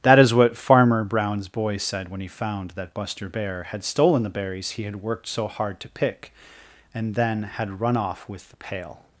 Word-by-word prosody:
That 130 +1 +10
is 130 -4 +9
what 120 -1 +6
Farmer 120 -4 +6
Brown's 105 -1 -2
boy 105 +1 -3
said 95 -2 -4
when 95 +1 -9
he 95 - -8
found 100 -3 -7
that 95 -3 -10
Buster 100 -1 -6
Bear 95 -5 -6
had 105 -3 -8
stolen 145 -4 +4
the 105 - -4
berries 95 -1 -5
he 115 - -7
had 105 -1 -9
worked 115 +1 -5
so - - -3
hard - - -5
to - - -12
pick - - -4 0.6
and 110 -1 -4
then 110 -1 0
had 105 -2 -7
run 120 +1 +1
off 105 -5 -5
with - - -13
the - - -26
pail. - - -10
105 Hz, 210 wpm, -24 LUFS, 95-115 Hz, 0.6 s, That